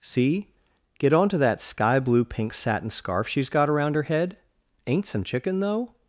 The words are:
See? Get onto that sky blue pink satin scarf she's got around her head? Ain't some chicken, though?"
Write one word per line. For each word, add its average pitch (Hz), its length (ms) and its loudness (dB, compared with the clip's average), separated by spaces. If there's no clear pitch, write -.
See? 143 520 -2
Get 143 140 2
onto 190 240 4
that 127 240 2
sky 117 380 2
blue 120 260 4
pink 113 280 -4
satin 110 360 -2
scarf 98 380 -2
she's 139 220 -2
got 147 200 2
around 147 260 0
her 151 80 0
head? 160 360 -2
Ain't 127 180 0
some 98 180 -4
chicken, 185 360 -4
though?" 214 340 -4